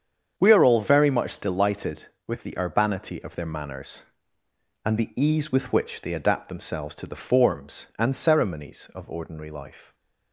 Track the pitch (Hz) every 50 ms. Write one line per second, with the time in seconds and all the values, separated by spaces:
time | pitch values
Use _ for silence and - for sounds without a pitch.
0 | _ _ _ _ _ _ _ _ 180 208 214 190 147 127 117 113 104 - 143 147
1 | 151 143 135 123 - - - - - 101 90 92 101 104 104 - - 160 156 -
2 | - - _ _ _ - 117 - - - - - 92 87 - 104 104 107 101 92
3 | - - 92 - - 80 - - 85 82 80 78 73 71 67 67 67 - - -
4 | - _ _ _ _ _ _ _ _ _ _ _ _ _ _ _ _ 110 110 107
5 | 113 - - 127 143 151 156 156 143 - - 131 - - - 101 - - - -
6 | - 85 85 82 - 104 98 - - - 92 85 - - - 80 73 76 - -
7 | - 78 76 - - - 127 131 123 104 82 71 69 - - - - _ _ -
8 | 113 131 135 - - 165 156 156 123 98 85 76 73 69 - - - - _ 92
9 | 87 - - 85 80 - 80 78 78 78 76 73 71 65 - - - - _ _
10 | _ _ _ _ _ _